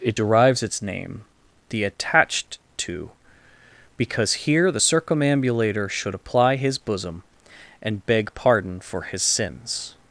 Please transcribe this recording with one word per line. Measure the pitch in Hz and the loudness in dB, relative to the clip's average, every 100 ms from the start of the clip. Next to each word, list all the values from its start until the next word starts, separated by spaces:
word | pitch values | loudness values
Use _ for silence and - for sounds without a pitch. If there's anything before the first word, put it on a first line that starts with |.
It | - | -2
derives | 107 107 113 131 123 | 0 4 6 6 4
its | 110 - | -2 -6
name, | 101 92 90 107 - _ _ _ _ | -6 -8 -10 -14 -16 _ _ _ _
the | 110 | -2
attached | 101 - - 160 - - - - _ - | -2 -4 2 2 4 -2 -8 -18 _ -12
to, | - 85 80 _ _ - _ _ - - - - | -8 -8 -10 _ _ -20 _ _ -20 -20 -20 -6
because | - - 107 - | -4 0 -2 -2
here | - 151 185 | 0 2 2
the | 135 | 2
circumambulator | - 160 - 156 143 143 131 117 110 104 101 | 2 0 0 0 2 2 2 0 0 -2 -4
should | - 104 | -6 -6
apply | 95 - 123 123 135 | -8 -2 4 4 4
his | 135 131 | -2 -2
bosom, | - 98 90 82 - _ _ - - - | -4 -4 -4 -10 -16 _ _ -20 -20 -10
and | 110 104 | -6 -6
beg | - 113 107 | 0 0 0
pardon | - 127 113 92 90 | 0 4 4 2 -10
for | - 92 | -8 -8
his | - 95 | -8 -4
sins. | - - 98 62 - - - - _ | -2 0 -4 -6 -10 -10 -10 -18 _